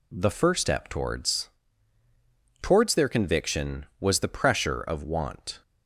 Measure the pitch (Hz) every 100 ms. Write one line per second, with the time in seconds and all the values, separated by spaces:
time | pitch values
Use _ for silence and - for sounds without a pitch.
0 | _ 90 101 - 170 180 - 65 - 76
1 | 64 62 - - - _ _ _ _ _
2 | _ _ _ _ _ _ - 190 226 -
3 | 139 123 90 82 - 80 71 69 - _
4 | 95 92 101 - 143 107 78 62 - 78
5 | 76 80 69 - - - _ _